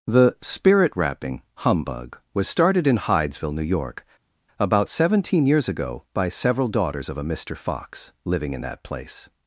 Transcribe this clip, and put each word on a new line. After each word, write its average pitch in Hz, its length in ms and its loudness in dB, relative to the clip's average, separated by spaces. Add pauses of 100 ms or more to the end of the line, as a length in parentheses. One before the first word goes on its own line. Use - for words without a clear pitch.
The 123 340 6
"spirit 190 540 2
rapping" 69 480 -4 (140)
humbug 67 600 -2 (160)
was 98 160 -2
started 175 400 2
in 127 80 4
Hydesville, 78 560 -2
New 78 100 -4
York, 78 440 -4 (540)
about 202 280 2
seventeen 175 560 2
years 143 220 2
ago, 69 460 -6
by 92 160 0
several 123 400 0
daughters 76 400 -2
of 71 80 -6
a 73 80 -4
Mister - 320 -6
Fox, - 560 -10 (120)
living 76 280 -2
in 64 100 -8
that 62 240 -10
place. - 460 -12 (160)